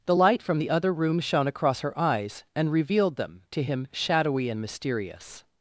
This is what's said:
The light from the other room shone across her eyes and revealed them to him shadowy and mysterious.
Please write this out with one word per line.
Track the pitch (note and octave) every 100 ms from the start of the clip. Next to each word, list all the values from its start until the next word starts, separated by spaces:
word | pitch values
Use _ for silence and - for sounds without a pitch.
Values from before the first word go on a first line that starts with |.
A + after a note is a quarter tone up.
The | -
light | F3+ F#3 A#3+
from | - D#3
the | D#3
other | D#3+ F#3+
room | D#3+ D#3+ E3+
shone | - D#3+ C#3
across | - D3 C3
her | D3 -
eyes | E3 A2+ G#2 - _
and | - D#3+
revealed | D#3+ D3 G#3 G3 C3
them | F2 F2+ _
to | -
him | C3+ C3 C3
shadowy | - - D#3+ D3+ C3+ B2
and | A2
mysterious. | G#2+ - C#3 A#2 F#2+ E2 - - _ _